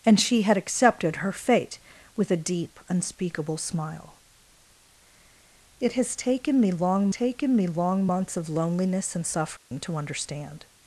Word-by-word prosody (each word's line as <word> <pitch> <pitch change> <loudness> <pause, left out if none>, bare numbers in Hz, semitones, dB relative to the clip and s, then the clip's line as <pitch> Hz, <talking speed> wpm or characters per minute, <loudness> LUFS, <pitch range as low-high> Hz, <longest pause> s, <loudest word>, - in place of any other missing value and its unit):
And 220 -3 +9
she 230 +1 +4
had 215 0 +5
accepted 190 -4 +3
her 195 +5 -2
fate 235 +5 +1 0.4
with 205 -4 -1
a 180 - +4
deep 170 0 -4
unspeakable 175 -3 -3
smile 160 +1 -6 1.6
it 240 -2 0
has 250 0 0
taken 260 +2 +1
me 210 -6 +5
long 185 +3 +2
taken 250 +5 0
me 200 -5 +3
long 180 +3 0
months 185 0 -1
of 165 -2 -5
loneliness 180 +4 -1
and 170 -2 -4
suffering 155 -5 -4
to 170 +1 -6
understand. 145 0 -7
185 Hz, 145 wpm, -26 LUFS, 165-215 Hz, 1.6 s, And